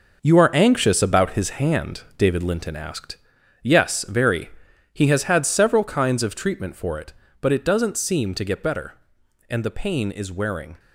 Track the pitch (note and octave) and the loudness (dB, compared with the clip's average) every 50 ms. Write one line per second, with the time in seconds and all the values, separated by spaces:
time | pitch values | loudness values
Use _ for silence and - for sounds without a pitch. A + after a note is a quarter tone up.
0 | _ _ _ _ - C#3+ E3 F3 E3+ - - C#3+ G3 A#3+ B3+ - - A2 F#2 - | _ _ _ _ 4 6 8 8 6 6 6 4 4 4 4 4 2 2 2 2
1 | G#2 F#2+ F#2+ F#2+ F#2+ - - A2 F#2+ - - - C3+ D#3+ D#3+ A2 D#2 E2 - - | 2 2 4 2 2 2 0 -4 -4 -4 -4 -4 -2 0 0 -2 -4 -6 -12 -14
2 | - - _ - G#2 F#2+ E2+ F2 F2 F2+ F2 E2+ - - D#2 D2+ D#2 D#2 D#2 - | -16 -20 _ 0 2 2 2 0 -2 -2 -4 -4 -6 -8 -10 -10 -12 -12 -12 -14
3 | - - - _ _ _ _ _ _ _ _ _ - A#2 D#3 E3 - - - - | -14 -16 -20 _ _ _ _ _ _ _ _ _ 0 2 4 4 4 2 -6 -8
4 | - - G2 A#2 C3 A#2+ F2+ D#2+ D2+ - - - - _ _ _ _ _ _ - | -8 -4 -2 2 2 2 0 0 -6 -10 -18 -20 -20 _ _ _ _ _ _ 0
5 | D3+ C#3 D3 C3+ - - F3+ E3+ C#3+ - - - G3+ A3+ - A3 G#3 - - D3 | 2 2 2 0 0 0 0 0 0 0 2 2 2 4 4 0 0 0 -2 -2
6 | C3+ B2+ B2+ A#2+ A#2 G#2 - - - G3 - - G2 F2+ - - - F2 D#2 D2+ | 0 0 0 0 -2 -4 -6 -4 -6 -6 -6 -6 -10 -12 -10 -8 -6 -6 -6 -6
7 | D#2 - - - _ _ _ _ - C3+ C#3 C3 - E3+ G3 A3+ A#3+ G#3 - - | -10 -14 -20 -20 _ _ _ _ 0 0 0 2 2 0 0 2 0 -2 -2 -6
8 | - - F#3+ D#3 A2+ F#2+ F2+ - G#2 F#2+ F#2 - - D#3 D3 F2+ C#2 D2 - _ | -4 -2 -2 -2 -2 -2 -4 -6 -4 -4 -4 -4 -4 -6 -6 -6 -10 -12 -20 _
9 | _ _ _ _ _ _ _ _ _ _ A#2+ A#2 A2 A2 - - - G3+ F#3 C#3 | _ _ _ _ _ _ _ _ _ _ -6 -4 -4 -4 -6 -4 -4 -4 -2 -2
10 | G#2+ G2+ - G#2 G2+ F#2 F2+ F#2 G#2 G#2+ G2 D#2+ D2 D#2 D#2+ - _ _ | -2 -4 -4 -6 -8 -8 -4 -4 -4 -4 -4 -6 -10 -14 -18 -20 _ _